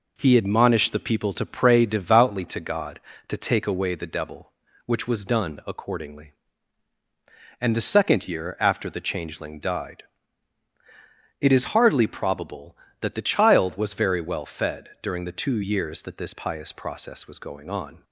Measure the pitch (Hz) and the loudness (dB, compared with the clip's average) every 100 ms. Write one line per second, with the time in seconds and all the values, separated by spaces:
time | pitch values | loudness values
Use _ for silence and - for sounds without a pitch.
0 | _ _ 139 123 98 107 120 113 - 104 | _ _ 4 4 4 4 6 6 2 -4
1 | - 110 104 92 107 - 127 120 113 104 | -2 -2 -2 -4 -8 2 4 6 4 0
2 | 87 113 123 101 87 87 82 82 76 73 | 4 6 6 0 -6 -8 -6 -6 -6 -12
3 | - - - 104 - 113 107 92 95 87 | -20 -20 -8 -6 0 0 0 -2 -2 -2
4 | 85 85 71 73 - _ _ _ - 117 | -6 -6 -6 -10 -18 _ _ _ -4 -2
5 | - 110 98 117 87 73 - 92 - 90 | 0 -4 0 0 0 -6 -10 -10 -6 -6
6 | 76 73 76 _ _ _ _ _ _ _ | -8 -12 -18 _ _ _ _ _ _ _
7 | _ _ _ _ - _ 120 113 - 208 | _ _ _ _ -20 _ 0 0 4 4
8 | - 110 - 80 85 - 101 95 95 87 | 4 0 0 -6 -8 0 0 0 -6 -6
9 | - 95 82 78 76 78 92 87 71 - | -6 -6 -8 -10 -12 -6 -4 -4 -6 -16
10 | _ _ _ _ _ _ _ _ _ - | _ _ _ _ _ _ _ _ _ -20
11 | _ _ _ _ 139 131 - 220 240 147 | _ _ _ _ 4 4 4 4 4 4
12 | 110 - 98 92 78 71 78 _ _ _ | 0 0 -2 -2 -4 -10 -14 _ _ _
13 | 107 - - - 220 147 92 90 107 - | -6 -4 -2 4 6 6 4 -2 -4 0
14 | 101 90 82 82 71 - 98 - - - | 0 0 -2 -6 -6 -4 -4 -4 -16 -10
15 | 104 90 90 - - 117 98 101 82 80 | -6 -6 -6 -4 -2 -2 -2 -2 -2 -8
16 | - - 90 - 92 80 78 - - 73 | -10 -8 -8 -6 -6 -6 -8 -8 -10 -8
17 | - - - - 80 71 76 98 73 76 | -10 -12 -14 -14 -12 -12 -8 -8 -8 -16
18 | _ | _